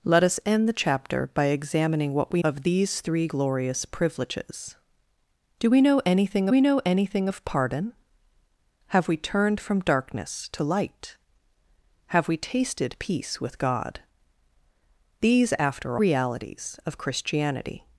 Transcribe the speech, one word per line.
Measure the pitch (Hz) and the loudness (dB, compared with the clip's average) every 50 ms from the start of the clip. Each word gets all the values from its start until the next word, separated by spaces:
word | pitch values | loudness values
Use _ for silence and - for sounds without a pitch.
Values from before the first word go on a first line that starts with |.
| _ | _
Let | 180 165 170 180 | 4 4 6 6
us | 180 - - _ | 4 2 -2 _
end | 208 214 220 220 | 0 2 2 2
the | 226 226 | 0 0
chapter | - - 165 139 135 _ - 131 131 131 131 _ | 0 0 0 0 -2 _ -4 -4 -4 -4 -2 _
by | 156 143 | 0 2
examining | 143 147 143 151 143 - 160 156 160 160 151 147 143 139 | 2 0 -2 -4 -2 0 0 0 2 0 0 -2 0 0
what | 147 - - - | -2 -2 0 0
we | 175 170 | 0 0
of | 156 139 143 | 0 -2 0
these | 135 170 175 185 196 190 - - | -2 0 2 2 0 0 -2 -6
three | - 170 160 165 165 | -4 -2 -2 -2 -2
glorious | 156 151 139 139 135 131 131 127 127 131 - - | -2 0 0 0 0 0 0 -2 -2 -4 -4 -8
privileges. | _ - - 175 160 - - 127 - - - - - - - - - - _ _ _ _ _ _ _ _ _ _ _ _ _ _ _ _ _ | _ -4 -2 -2 -2 0 -4 -6 -6 -6 -10 -10 -10 -14 -16 -16 -16 -18 _ _ _ _ _ _ _ _ _ _ _ _ _ _ _ _ _
Do | - 226 | 2 4
we | 247 269 | 6 6
know | 269 285 277 269 - | 6 6 4 4 4
anything | 180 180 190 202 190 - 202 190 | 2 2 2 2 2 0 0 2
we | 196 254 269 | 4 4 4
know | 262 285 277 269 - | 4 4 2 2 2
anything | 180 180 190 202 185 - 196 190 | 2 2 2 0 0 -2 -2 -2
of | 196 190 - | -2 -4 -6
pardon? | _ - - 143 131 120 123 139 190 233 - _ _ _ _ _ _ _ _ _ _ _ _ _ _ _ _ _ _ _ | _ -4 -2 -2 0 0 -2 -4 -6 -6 -8 _ _ _ _ _ _ _ _ _ _ _ _ _ _ _ _ _ _ _
Have | - 190 170 - | 0 0 2 2
we | 165 | -2
turned | 156 - - - 202 202 208 208 202 | -2 -4 -2 0 2 2 2 0 -2
from | - - 208 196 | -2 -2 -2 0
darkness | 180 - 147 131 - - - 110 85 - - - - - | 2 2 2 2 0 -4 -10 -10 -8 -8 -12 -12 -12 -14
to | - - | -6 -4
light? | 151 147 175 208 170 - _ _ - - - _ _ _ _ _ _ _ _ _ _ _ _ _ _ _ _ _ _ _ | -2 -2 0 -2 -2 -4 _ _ -20 -20 -20 _ _ _ _ _ _ _ _ _ _ _ _ _ _ _ _ _ _ _
Have | - 175 160 - | 0 0 2 0
we | 165 | -4
tasted | 156 - - - 254 254 - - - 135 123 - _ | -4 -4 -4 -2 -2 -2 -2 -2 -4 -6 -6 -6 _
peace | - - 180 123 - - - - | -6 -4 -4 -4 -4 -8 -8 -8
with | 131 123 - | -8 -10 -6
God? | _ 139 131 127 113 - - - - _ _ _ _ _ _ _ _ _ _ _ _ _ _ _ _ _ _ _ _ _ _ _ _ | _ -2 -2 -2 -2 -4 -8 -10 -14 _ _ _ _ _ _ _ _ _ _ _ _ _ _ _ _ _ _ _ _ _ _ _ _
These, | - 226 247 247 247 220 | 2 4 6 4 4 2
after | - - 151 139 131 - - 131 120 | 2 0 0 -2 -2 -4 -8 -6 0
realities | - 214 190 151 131 127 123 117 113 110 - - - - - - - _ | 2 2 4 4 2 0 -2 -4 -6 -8 -12 -14 -14 -14 -16 -16 -10 _
of | 160 - | -10 -10
Christianity. | - - 143 139 - - - - 147 147 147 139 123 - - - - _ _ _ | -6 -8 -6 -6 -6 -6 -4 -2 -2 -2 -2 -4 -6 -8 -10 -12 -12 _ _ _